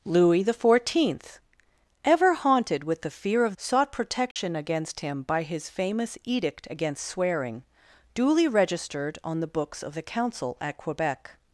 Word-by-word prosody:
Louis 175 -1 +6
the 235 +4 +1
Fourteenth., 240 +7 +3 0.7
ever 360 +2 +7
haunted 265 - +2
with 160 +1 -3
the 160 - -5
fear 220 +10 +1
of 225 - -2
sought 275 +7 +2
protection 240 -7 -3
against 160 +1 -4
him 140 -3 -6
by 160 +4 0
his 160 -1 -7
famous 215 +5 -3
edict 245 - -3
against 155 -3 -4
swearing, 140 -10 -2 0.5
duly 305 +7 +4
registered 170 - 0
on 160 0 -4
the 165 -1 -4
books 155 -2 -5
of 150 - -10
the 160 - -6
council 230 - -4
at 145 - -6
Quebec. 155 -3 -4
175 Hz, 150 wpm, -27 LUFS, 155-235 Hz, 0.7 s, ever